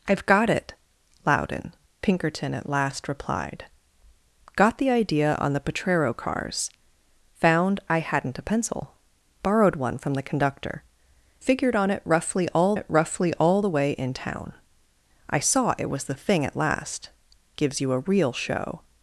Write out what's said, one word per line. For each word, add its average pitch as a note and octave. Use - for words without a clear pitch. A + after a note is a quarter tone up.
"I've G3
got G#3
it, -
Loudon," -
Pinkerton D#3
at -
last C#3
replied. -
"Got G#3+
the C4+
idea D#3
on C#3+
the C#3+
Potrero D#3+
cars. -
Found F3
I E3
hadn't C#3+
a -
pencil, -
borrowed G3+
one C3
from C#3
the C3+
conductor, -
figured C4
on G3
it G3+
roughly E3+
all F#3
it G#3
roughly D#3+
all F#3
the G#3
way C#3+
in B2+
town. -
I D3+
saw A3+
it D3
was C#3
the C3+
thing D#3
at -
last; -
gives C#3+
you C3
a B2+
real F3
show. -